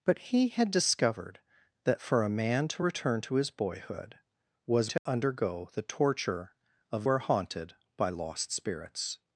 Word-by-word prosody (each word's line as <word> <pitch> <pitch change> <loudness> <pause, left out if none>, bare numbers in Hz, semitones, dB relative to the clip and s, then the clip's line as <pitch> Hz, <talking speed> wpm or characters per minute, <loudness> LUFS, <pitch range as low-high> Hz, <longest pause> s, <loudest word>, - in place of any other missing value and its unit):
But 180 -2 +3
he 250 0 +3
had 235 -2 +2
discovered 130 - +3 0.4
that - - +2
for 120 -3 +3
a 105 - 0
man 115 +7 +1
to 175 - -3
return 135 -10 0
to 130 - -3
his 140 +1 +2
boyhood - - -7 0.5
was 120 -2 +3
to 135 - -2
undergo 120 -9 -1
the 105 - -3
torture 120 -11 -1 0.4
of 110 +3 -1
are 135 0 +4
haunted 85 -8 -1 0.2
by - - +1
lost 85 -3 -4
spirits. - - -4
120 Hz, 155 wpm, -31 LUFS, 105-145 Hz, 0.5 s, are